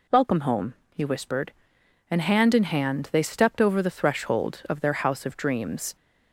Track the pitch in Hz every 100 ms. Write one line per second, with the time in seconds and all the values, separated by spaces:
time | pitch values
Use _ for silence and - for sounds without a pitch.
0 | _ 247 262 175 135 113 - - _ -
1 | 143 131 - 131 156 _ _ _ _ _
2 | _ 175 160 208 226 240 170 151 135 139
3 | 139 156 151 - 226 - 214 196 185 -
4 | 151 - - 113 - - - 147 147 147
5 | 139 139 131 - 147 123 92 - - -
6 | _ _ _